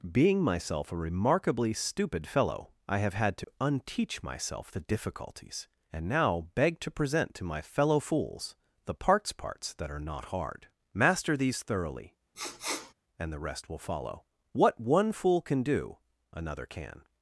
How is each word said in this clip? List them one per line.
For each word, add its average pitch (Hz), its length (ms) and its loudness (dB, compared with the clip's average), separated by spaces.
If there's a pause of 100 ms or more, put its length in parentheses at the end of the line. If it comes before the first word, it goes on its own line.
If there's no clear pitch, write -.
Being 180 320 6
myself 85 500 0
a 87 60 -4
remarkably 113 760 2
stupid 107 520 -2
fellow, 90 460 0 (180)
I 101 80 0
have 101 160 0
had 101 240 0
to - 140 -10 (100)
unteach 143 640 -2
myself - 480 -8
the 87 100 -6
difficulties, - 880 -6 (260)
and 80 160 -4
now 98 460 2
beg 165 240 2
to - 100 -6
present 147 460 0
to - 80 -8
my 78 180 -4
fellow 151 380 4
fools 107 560 -2 (300)
the 85 100 -4
parts - 400 2
parts - 400 -10
that - 180 -8
are 73 80 -8
not - 260 -6
hard. 76 420 -6 (260)
Master 156 420 4
these 131 280 0
thoroughly, 80 520 -4 (1000)
and 80 160 -4
the 73 60 -8
rest 73 300 -8
will 78 100 -8
follow. 64 460 -6 (260)
What 190 280 4
one 175 340 4
fool 180 280 4
can 135 220 2
do, 117 340 0 (340)
another 76 360 -6
can. 53 400 -12 (140)